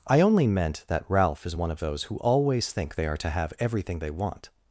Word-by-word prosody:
"I 135 Hz, +5 st, +7 dB
only 200 Hz, -, +6 dB
meant 90 Hz, -7 st, 0 dB
that -, -, -2 dB
Ralph 95 Hz, -6 st, +2 dB
is 90 Hz, -1 st, -5 dB
one 85 Hz, -1 st, -3 dB
of 80 Hz, -, -8 dB
those 75 Hz, -3 st, -4 dB
who -, -, -8 dB
always 125 Hz, -1 st, +2 dB
think -, -, -5 dB
they 80 Hz, -, -2 dB
are 75 Hz, 0 st, -3 dB
to 85 Hz, +1 st, -4 dB
have 80 Hz, 0 st, -3 dB
everything 100 Hz, -7 st, -2 dB
they 75 Hz, -1 st, -6 dB
want." 95 Hz, +4 st, -6 dB
90 Hz, 240 wpm, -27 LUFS, 80-120 Hz, -, I